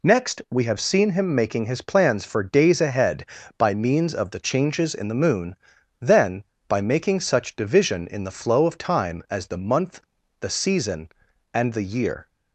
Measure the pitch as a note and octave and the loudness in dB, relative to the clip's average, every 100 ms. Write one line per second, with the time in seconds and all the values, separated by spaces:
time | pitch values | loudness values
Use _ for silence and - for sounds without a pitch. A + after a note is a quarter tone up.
0 | D#3 B3 B3 - - B2 A#2 G#2 - F#3+ | 6 4 2 -10 -4 -2 0 -2 0 2
1 | G#3 F3+ F#3+ C3+ A2+ A#2+ A2 B2 - G3 | 2 0 0 0 0 -2 -4 -6 0 2
2 | E3 G#2 - A2+ F#2+ C#3+ D#3+ F3 D#3 C3 | 4 2 -2 -4 2 4 4 4 0 2
3 | G#2 D2 - - - _ A2 G2+ A#2+ D3 | 0 0 -12 -20 -20 _ 2 2 0 2
4 | E3 B2+ G2 F#2+ - C3 D3 D3 E3 - | 0 -2 -6 -6 -4 0 0 0 -4 -4
5 | G#2 A#2 E3 G#2 F2 - _ _ _ _ | -4 0 0 0 -4 -12 _ _ _ _
6 | B2 G#3 G#2 F#2+ - _ _ G2+ G#2 D#3 | 4 4 4 -4 -14 _ _ -2 2 0
7 | G3+ F#3+ - B2+ - - G#2 F3+ G3 F#2 | 0 -2 0 -2 -2 -8 2 2 2 -4
8 | F2 G#2 F#2+ - A#2+ A#2+ E3 - - E3 | -6 -8 -8 -6 0 2 2 -2 -2 0
9 | F2+ E2+ - G2 F2 F2+ F#2+ C3+ F3+ - | -2 -6 -6 -8 -6 -8 0 0 -2 -10
10 | _ _ _ _ G#2+ - F#3+ F#3+ G#2 E2 | _ _ _ _ -8 -4 -2 -2 -2 -8
11 | F2 _ _ _ _ A#2 A#2+ A2+ F#2+ A#2 | -10 _ _ _ _ -2 -2 -2 -4 -2
12 | G2+ - - _ _ | -4 -4 -14 _ _